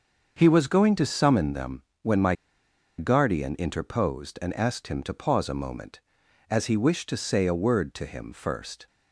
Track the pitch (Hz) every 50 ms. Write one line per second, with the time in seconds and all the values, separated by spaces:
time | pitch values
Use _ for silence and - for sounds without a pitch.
0 | _ _ _ _ _ _ _ - 165 165 156 170 139 135 - 190 208 214 208 190
1 | 151 - - - 156 143 135 101 78 71 71 67 65 64 65 65 _ _ _ _
2 | _ 110 107 98 95 92 90 - _ _ _ _ _ _ _ _ _ _ _ -
3 | 82 - 123 143 143 117 92 76 69 67 71 - 85 76 - 85 - _ - 120
4 | 104 78 65 67 73 - - - - 87 - - 107 123 - - - - 76 69
5 | 65 - - - - 160 139 104 80 - 71 71 69 65 62 50 50 50 - -
6 | _ _ _ _ _ _ _ _ _ _ 113 110 - - 110 104 107 151 175 -
7 | - - 135 - - - - 101 95 90 87 85 92 120 123 104 82 69 _ -
8 | 71 71 - 65 55 57 60 - - - 65 53 - - - _ - _ _ _
9 | _ _